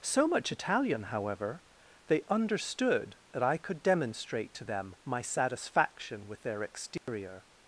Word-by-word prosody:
So 280 +3 +5
much 340 - +2
Italian, 255 - +2
however, 100 0 -3 0.5
they 155 - +4
understood 220 +4 +2
that - - -3
I 130 +6 +4
could 165 -1 -6
demonstrate 160 - +1
to - - -9
them 95 -2 -5
my 125 -3 -2
satisfaction 125 -4 +1
with 105 - -12
their 105 0 -3
exterior. 95 -4 -7
125 Hz, 135 wpm, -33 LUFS, -, 0.5 s, So